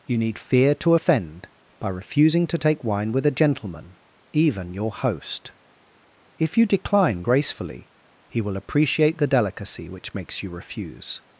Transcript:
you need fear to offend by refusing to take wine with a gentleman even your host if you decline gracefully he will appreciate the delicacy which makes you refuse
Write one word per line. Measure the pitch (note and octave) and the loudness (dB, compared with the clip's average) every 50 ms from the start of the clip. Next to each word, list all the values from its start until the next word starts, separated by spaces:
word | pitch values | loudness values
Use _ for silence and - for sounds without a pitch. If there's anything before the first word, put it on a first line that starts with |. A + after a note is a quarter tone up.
| _ | _
you | - B2 | -2 -2
need | A2+ A2+ A2+ G#2 - | 0 0 -2 -4 -6
fear | - - - B2 C3 C#3 D3 | -2 2 4 4 6 4 2
to | - - E3+ | 2 2 2
offend | E3 E3 - - D#3 A#2 F2+ D#2 D#2 F2+ - - _ _ _ _ _ _ | 2 4 4 4 2 2 0 -4 -12 -16 -18 -20 _ _ _ _ _ _
by | - G2+ | -6 -4
refusing | F#2+ F#2 G2+ - - C#3 D3+ D#3+ D3+ E3+ F3 E3 | -4 -6 -8 -2 2 4 4 4 4 2 0 0
to | - D3 | -2 0
take | - D#3 D#3 - - | 0 0 0 0 0
wine | A2 G2+ G2+ G#2 A2 | -2 0 0 0 0
with | A2+ C3+ C3 | -2 0 0
a | D3 | 0
gentleman | C3 - D3+ D3 C3 - - F#2+ E2 D2 B1 F2 F#2 _ _ _ _ _ _ _ | 2 4 2 2 2 -2 -6 -10 -10 -12 -16 -18 -20 _ _ _ _ _ _ _
even | - D3 E3 D#3 A2 F#2+ F2+ F2 | 0 2 2 2 0 -2 -8 -8
your | F2+ G2 G#2+ A2 | -6 -4 -4 -4
host | G#2 - - B2 F#2 D2 - - - - _ - _ _ _ _ _ _ _ _ _ _ _ _ _ _ _ _ _ | -4 0 -2 -2 -2 -2 -8 -10 -10 -10 _ -16 _ _ _ _ _ _ _ _ _ _ _ _ _ _ _ _ _
if | _ E3 D#3 - | _ -4 0 4
you | A3+ A#3 | 2 4
decline | G#3 G#3 F3+ _ - - G3+ F#3 C3+ G2+ F2 | 4 2 -2 _ 0 2 2 4 2 0 -2
gracefully | F2 A2+ B2 C#3 D3 - - - F#2 D#2 B1+ B1 - _ _ _ _ _ _ _ _ _ | 0 2 2 2 2 0 -6 -6 -8 -8 -8 -12 -16 _ _ _ _ _ _ _ _ _
he | - A#2+ | -4 -4
will | G#2 G#2 F#2+ | -2 -2 -4
appreciate | F#2+ - - - D3 D#3 - - - D3+ D#3 D#3+ - | -6 -8 0 2 2 2 2 2 2 0 0 2 0
the | D3 | 0
delicacy | C3+ C3+ B2 G#2+ G2 - - G2+ - - - E2+ D#2+ | 2 2 2 2 0 -4 -8 -8 -8 -8 -8 -10 -12
which | F#2 F2+ - - - | -12 -12 -12 -8 -8
makes | G2 E2+ - - - | -8 -8 -8 -8 -8
you | - F#2 | -8 -8
refuse | E2+ F2 - - - A2 G2 D#2+ A#1 A1+ - - - - _ _ _ | -8 -10 -12 -10 -8 -8 -8 -8 -10 -12 -10 -10 -10 -10 _ _ _